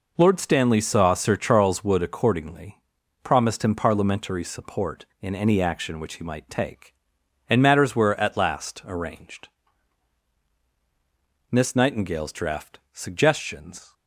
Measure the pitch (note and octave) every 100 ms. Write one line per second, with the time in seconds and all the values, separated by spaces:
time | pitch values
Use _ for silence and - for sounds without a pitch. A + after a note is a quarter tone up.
0 | _ - F3 F#3+ - D3 B2 G#2+ - A2+
1 | F#2 F2+ - G2+ - A2+ G2 F2+ G2+ F#2
2 | E2+ - A#2+ F2 E2 E2+ F#2+ - _ _
3 | _ _ - C3+ A#2 - A2+ G#2+ A#2 G#2
4 | G2+ G2 - F#2 E2+ - - - F2+ -
5 | - _ F#2+ F#2+ G#2 G2+ F2+ E2 - D#2+
6 | D#2+ - E2+ D#2 _ - E2+ - - _
7 | _ _ _ _ _ A#2+ C#3 C#3+ C3 A#2
8 | G#2 G#2 G#2 - F2+ D2 - - - F2+
9 | E2 C#2 - - - _ _ _ _ _
10 | _ _ _ _ _ _ _ _ _ _
11 | _ _ _ _ _ A#2+ B2+ B2+ A#2+ A2+
12 | F2 D#2+ D2+ - E2 D2+ - - _ -
13 | - F2+ D3 D3+ - D2 D2+ - - _